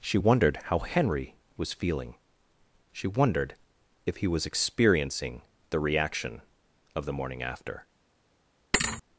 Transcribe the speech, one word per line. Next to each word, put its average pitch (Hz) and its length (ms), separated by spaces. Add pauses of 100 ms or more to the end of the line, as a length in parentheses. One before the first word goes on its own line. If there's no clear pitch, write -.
She - 140
wondered 101 480
how - 160
Henry 85 560 (220)
was - 160
feeling. 69 420 (760)
She - 120
wondered 98 500 (500)
if - 120
he 101 100
was 82 180
experiencing 71 960 (300)
the 80 80
reaction 76 640 (540)
of 76 80
the 71 100
morning 65 300
after. - 400 (1400)